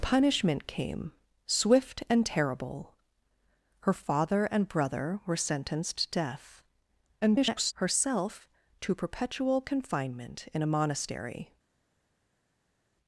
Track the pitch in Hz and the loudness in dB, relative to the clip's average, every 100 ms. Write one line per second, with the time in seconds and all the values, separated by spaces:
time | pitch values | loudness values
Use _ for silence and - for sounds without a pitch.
0 | - 262 285 262 180 139 - - - - | 4 4 4 4 2 0 -4 -6 -6 -6
1 | 156 _ _ _ - - 208 254 - - | -8 _ _ _ -4 0 6 6 4 -14
2 | - 233 226 - 143 127 127 139 - _ | 2 2 2 0 0 -2 -8 -8 -12 _
3 | _ _ _ _ _ _ _ _ - 185 | _ _ _ _ _ _ _ _ -2 -2
4 | - 147 160 202 208 208 190 165 135 135 | 0 0 2 2 2 0 0 0 0 -2
5 | 143 208 - 165 - 147 135 151 175 - | -4 -6 -4 -2 -2 -2 -2 -4 -4 -4
6 | - 180 147 131 - - _ _ _ _ | -2 -2 -2 -6 -16 -20 _ _ _ _
7 | _ _ 214 214 262 220 - - 180 - | _ _ 4 4 2 0 -4 -2 -2 0
8 | 269 233 190 - - _ _ _ - 180 | 0 0 -2 -6 -20 _ _ _ -4 -2
9 | 170 - 247 - 262 262 262 277 - 147 | -4 -4 -6 -2 0 0 0 -4 -2 -4
10 | 135 123 120 - - 160 156 156 151 143 | -4 -6 -12 -14 -6 0 2 2 2 0
11 | - - 117 - - _ _ _ _ _ | -4 -6 -8 -8 -12 _ _ _ _ _
12 | _ _ _ _ _ _ _ _ _ _ | _ _ _ _ _ _ _ _ _ _